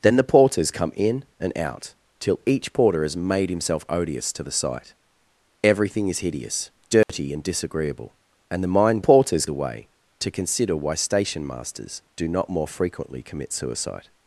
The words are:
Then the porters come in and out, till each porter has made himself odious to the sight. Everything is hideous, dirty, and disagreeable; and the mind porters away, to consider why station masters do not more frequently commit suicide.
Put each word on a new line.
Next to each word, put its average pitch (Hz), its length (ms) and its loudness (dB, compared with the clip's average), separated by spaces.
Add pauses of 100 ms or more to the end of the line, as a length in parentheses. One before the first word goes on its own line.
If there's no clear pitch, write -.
Then 107 140 6
the 131 80 6
porters 131 480 6
come 82 240 -2
in 117 300 -2 (140)
and 92 160 -4
out, - 380 -8 (260)
till 95 260 0
each 135 280 0
porter 95 300 4
has 76 140 -4
made 95 340 0
himself 82 360 -2
odious 80 460 -4
to - 100 -10
the 67 80 -10
sight. - 440 -6 (680)
Everything 104 440 2
is 87 120 -2
hideous, 71 520 -6 (180)
dirty, 85 420 4
and 73 120 -6
disagreeable; 78 720 -6 (340)
and 90 140 -4
the 92 120 0
mind 107 280 4
porters 127 500 4
away, 65 400 -6 (300)
to - 100 -6
consider 95 480 -2
why 76 160 -2
station 85 540 -2
masters 60 560 -12 (120)
do 82 120 -2
not 87 200 0
more 80 200 -2
frequently 76 560 -6
commit - 280 -10
suicide. - 600 -8 (160)